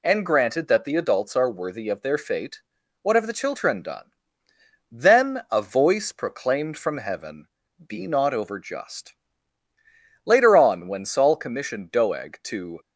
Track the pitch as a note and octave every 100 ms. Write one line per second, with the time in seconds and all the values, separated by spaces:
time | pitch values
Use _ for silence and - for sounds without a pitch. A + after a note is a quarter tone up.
0 | F3 G#3+ F3+ D3 A#2+ D#3+ D3+ A2+ C#3+ D#3+
1 | E3 G2 G#2 B2+ B2+ F#2 F2+ G2 G#2+ G2+
2 | C3 D3 - F2+ A2+ - _ _ _ _
3 | F#3+ A3+ A3 A3+ C#4 C#4+ E3+ G#2 D#2 A1
4 | - _ _ _ _ _ _ _ _ A#2
5 | D#3+ A#3 C4+ C4 - G#2+ G2+ C3 D3+ G#3
6 | G#3 - G#2+ - C3 C#3 D#3 D3+ D#3+ D3
7 | G2+ F2 D#2 D2+ - _ _ _ D#3+ G#3+
8 | F#3 C#3+ C#3 B2 G#2 G2+ - D2+ - -
9 | - _ _ _ _ _ _ _ _ _
10 | _ _ - B3 A#3+ F#3+ B2+ F2+ F2 F#2+
11 | G2 - C#3 D#3 C3+ B2 C#3+ A2 F2 A#2+
12 | A2 C#2+ C#2+ - - G#2 F2 E2 _